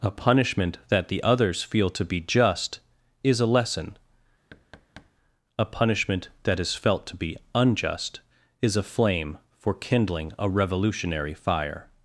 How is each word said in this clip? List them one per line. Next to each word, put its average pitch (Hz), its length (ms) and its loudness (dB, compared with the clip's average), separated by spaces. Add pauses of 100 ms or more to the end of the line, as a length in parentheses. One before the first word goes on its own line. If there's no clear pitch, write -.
A 104 60 2
punishment 117 680 2 (100)
that 90 200 2
the 95 120 -4
others 113 400 2
feel 98 300 0
to - 120 -4
be 87 160 -2
just 101 600 0 (440)
is 131 160 2
a 120 60 2
lesson; 113 520 0 (1600)
a 110 60 2
punishment 101 640 -2 (160)
that 92 140 2
is 87 160 -4
felt 101 300 0
to - 120 -14
be 82 200 -6 (160)
unjust 113 680 0 (420)
is 107 140 0
a 98 60 0
flame 87 540 0 (140)
for - 240 -4
kindling 87 640 0
a 101 100 -2
revolutionary 92 840 0
fire. 76 560 -4 (140)